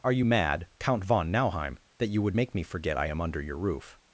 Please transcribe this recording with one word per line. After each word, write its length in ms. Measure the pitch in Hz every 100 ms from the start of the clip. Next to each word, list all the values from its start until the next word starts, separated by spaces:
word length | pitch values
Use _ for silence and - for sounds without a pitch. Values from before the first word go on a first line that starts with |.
"Are 80 | 127
you 140 | 127
mad, 420 | 117 117 78 76 85 _
Count 260 | - 120
von 260 | 95 110 82
Nauheim, 480 | 107 127 82 73 64 _ _
that 100 | 113
you 140 | 104
would 160 | 104
make 180 | 98 127
me 80 | 98
forget 380 | 82 90 82 69
I 80 |
am 160 | 76 78
under 200 | 82 73
your 160 | 73 71
roof?" 400 | 98 71 - - _